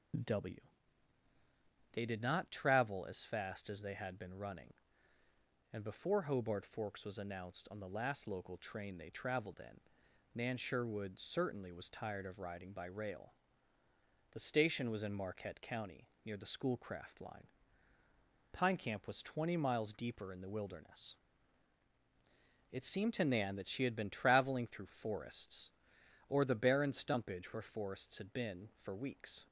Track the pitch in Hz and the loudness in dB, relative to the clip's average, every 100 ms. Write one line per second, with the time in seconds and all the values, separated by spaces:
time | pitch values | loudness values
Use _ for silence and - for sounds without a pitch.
0 | _ - 117 143 147 - - _ _ _ | _ -2 2 0 0 -10 -16 _ _ _
1 | _ _ _ _ _ _ _ _ _ - | _ _ _ _ _ _ _ _ _ -2
2 | 117 113 120 165 - - 143 135 113 95 | 0 0 2 2 0 2 8 8 8 0
3 | - 92 - 110 95 92 - 101 104 98 | -4 -8 -2 -2 -2 -4 -4 -4 -4 -4
4 | 98 95 90 95 101 87 - - _ _ | -6 -6 -8 -4 -6 -6 -12 -20 _ _
5 | _ _ _ _ _ _ _ 117 107 - | _ _ _ _ _ _ _ -6 -6 -4
6 | 170 202 147 131 113 101 - - 104 - | 2 2 4 2 4 0 -2 -4 -4 -4
7 | 104 98 101 95 90 - - 104 92 101 | -6 -4 -4 -4 -6 -8 -10 -8 -4 -2
8 | 127 139 - 92 85 90 - 110 101 90 | -2 -2 -2 -4 -4 -10 -6 -6 -6 -8
9 | 80 - 127 127 104 - - - _ _ | -10 -6 0 0 -2 -10 -14 -16 _ _
10 | _ _ _ 117 123 127 - 127 120 104 | _ _ _ -2 -2 0 0 0 2 0
11 | 98 92 - - 180 104 92 87 - - | -2 -6 -4 0 0 -2 -8 -8 -10 -6
12 | 110 101 95 92 90 87 92 101 90 98 | -4 -2 -6 -6 -6 -6 -8 -8 -6 -4
13 | 107 73 50 _ _ _ _ _ _ _ | -4 -4 -10 _ _ _ _ _ _ _
14 | _ _ _ - - 151 160 - 123 107 | _ _ _ -6 2 6 6 4 0 0
15 | 104 101 92 - - - - 117 101 76 | 0 0 -2 -4 -8 -8 -4 -4 -4 -8
16 | - _ 113 104 101 - 135 123 - 82 | -20 _ -8 -6 -6 0 0 0 -4 -8
17 | - - - - - _ _ _ _ _ | -8 -12 -12 -12 -18 _ _ _ _ _
18 | _ _ _ _ _ - 185 180 - 104 | _ _ _ _ _ 4 4 4 0 -2
19 | - 101 - 151 165 175 139 120 107 - | -2 -6 -4 0 2 4 4 4 2 -2
20 | 117 - 95 92 95 107 101 85 - - | -4 -4 -8 -6 -4 -2 -2 -6 -12 -12
21 | - - _ _ _ _ _ _ _ _ | -12 -12 _ _ _ _ _ _ _ _
22 | _ _ _ - _ _ _ 131 - 190 | _ _ _ -20 _ _ _ -2 0 2
23 | 220 - 156 117 98 98 92 - 127 110 | 2 4 6 6 4 0 -2 2 2 2
24 | 104 - 131 131 131 131 120 - 95 - | -2 4 8 8 8 0 -2 -6 -12 -6
25 | 113 98 - - - - - _ _ - | -2 -2 -4 -10 -8 -8 -10 _ _ -20
26 | - - - 143 131 117 127 135 143 - | -20 -20 0 4 4 6 8 6 4 0
27 | - 127 110 92 - 113 - 110 101 95 | 2 0 0 -4 -4 -8 -6 -4 -2 -2
28 | - - 101 127 117 90 107 - - 98 | -4 -4 -4 -2 -2 -4 -10 -10 -8 -4
29 | 131 - - - - | -4 -6 -8 -8 -8